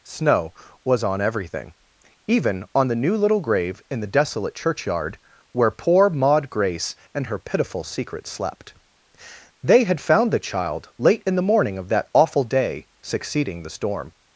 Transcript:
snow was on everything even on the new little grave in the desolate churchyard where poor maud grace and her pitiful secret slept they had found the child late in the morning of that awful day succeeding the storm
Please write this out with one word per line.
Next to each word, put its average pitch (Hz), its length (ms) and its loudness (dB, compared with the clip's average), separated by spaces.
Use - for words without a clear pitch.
snow 101 480 0
was 123 200 2
on 98 180 0
everything 92 540 -4
even 120 480 0
on 131 140 4
the 120 80 0
new 139 200 0
little 208 240 2
grave 98 520 -2
in 131 80 -4
the 104 80 -6
desolate 110 480 -2
churchyard 87 640 -4
where 117 180 2
poor 185 400 4
maud 143 400 2
grace 95 460 -2
and 139 140 -4
her 107 100 -4
pitiful - 460 -4
secret - 420 -8
slept - 480 -8
they 214 220 6
had 180 180 0
found 196 300 4
the 120 80 0
child 82 580 -6
late 170 300 4
in 185 80 0
the 180 80 0
morning 185 340 0
of 92 120 -10
that 107 260 0
awful 147 280 4
day 113 440 -2
succeeding 104 580 -4
the 78 80 -12
storm 92 440 -6